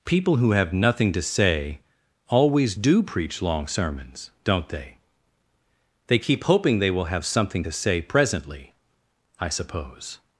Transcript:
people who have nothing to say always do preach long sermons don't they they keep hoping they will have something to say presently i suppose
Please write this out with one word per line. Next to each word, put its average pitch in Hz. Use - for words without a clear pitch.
people 180
who 120
have 95
nothing 107
to 87
say 78
always 139
do 143
preach 85
long 80
sermons 73
don't 92
they 67
they 120
keep -
hoping 165
they 98
will 92
have 87
something 98
to 82
say 87
presently 73
i 85
suppose -